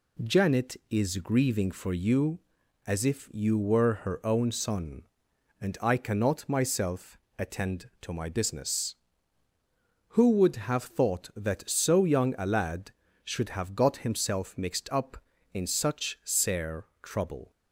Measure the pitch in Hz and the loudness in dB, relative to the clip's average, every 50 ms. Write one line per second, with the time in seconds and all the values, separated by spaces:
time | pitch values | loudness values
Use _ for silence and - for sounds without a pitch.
0 | _ _ _ - 120 113 - 180 196 165 135 127 127 - - - _ _ 117 107 | _ _ _ -8 -6 2 4 4 4 6 4 2 0 -2 -12 -18 _ _ 0 0
1 | 104 92 90 92 85 - 110 120 143 131 113 104 95 95 - - - 95 92 87 | 0 0 -2 -6 -2 2 2 4 4 4 2 0 0 -2 -4 -4 -4 -4 -2 0
2 | 90 107 123 135 143 156 165 - _ _ _ _ _ _ _ _ _ - 101 101 | 2 2 2 4 2 0 -2 -6 _ _ _ _ _ _ _ _ _ -4 -2 0
3 | 123 135 143 - - - - 104 104 107 110 107 101 101 110 113 117 120 110 107 | 0 0 0 -2 -10 -12 -6 0 2 2 2 2 2 4 4 4 4 4 2 0
4 | - 98 90 - - 110 110 117 120 120 113 - - - 107 95 85 76 67 65 | -4 -6 -6 -4 -2 0 0 2 2 0 -2 -4 -4 -2 -2 -4 -4 -8 -10 -14
5 | - _ _ _ _ _ _ _ _ _ _ _ 101 98 92 - - 117 123 123 | -18 _ _ _ _ _ _ _ _ _ _ _ -6 -6 -6 -2 0 0 0 0
6 | - - 107 104 113 131 147 - - - 139 135 135 131 - - 101 90 90 95 | 0 -2 0 2 2 0 0 -2 -4 -2 0 0 0 0 0 -2 -2 -2 -2 -6
7 | - - - _ _ _ _ - 95 - - - 98 95 95 90 - - _ _ | -10 -18 -20 _ _ _ _ -10 -8 -8 -4 -4 -2 -2 -2 -6 -8 -16 _ _
8 | - - 87 82 82 85 85 117 110 - - 71 65 - - - - - - _ | -10 -8 -6 -6 -6 -4 -2 -2 -2 -2 -4 -6 -6 -4 -4 -4 -4 -6 -8 _
9 | _ _ _ _ _ _ _ _ _ _ _ _ _ _ _ _ _ _ _ _ | _ _ _ _ _ _ _ _ _ _ _ _ _ _ _ _ _ _ _ _
10 | _ _ - 214 240 240 220 202 190 170 135 113 104 120 123 127 - - - - | _ _ 4 6 6 6 8 8 6 6 4 0 -4 -2 -2 -2 -2 -4 0 2
11 | 131 107 90 90 - - _ - 101 104 95 - - - - - - - 165 190 | 2 2 2 -4 -8 -14 _ -4 -2 -2 -2 -2 -4 -4 -2 0 2 4 4 4
12 | 190 170 143 135 127 127 127 - 95 95 107 110 90 82 80 85 95 - _ _ | 6 4 4 2 2 0 -2 -2 -2 0 0 0 0 -2 -6 -8 -10 -14 _ _
13 | _ _ _ _ _ - - - 117 - - 98 92 92 98 98 123 139 - - | _ _ _ _ _ -8 -4 -4 -4 -2 -2 -6 -6 -6 0 2 2 2 2 0
14 | - 123 107 - - - 101 95 92 - - - 92 90 - - _ - 135 139 | -4 -4 -2 -2 -2 -2 -2 -4 -4 -6 -8 -6 -6 -4 -4 -6 _ -2 -4 -4
15 | - - - - _ _ _ _ _ _ - 98 90 - - - - 151 - - | -4 -4 -16 -20 _ _ _ _ _ _ -6 -6 -4 -2 -2 0 -2 -2 -2 -4
16 | - - - _ _ - - - - 110 95 87 80 80 80 80 - _ _ _ | -8 -10 -10 _ _ -4 -2 0 0 0 0 -2 -4 -4 -6 -10 -12 _ _ _
17 | - - - 110 90 82 73 64 - _ _ _ _ _ | -18 -6 -4 -4 -4 -4 -8 -14 -14 _ _ _ _ _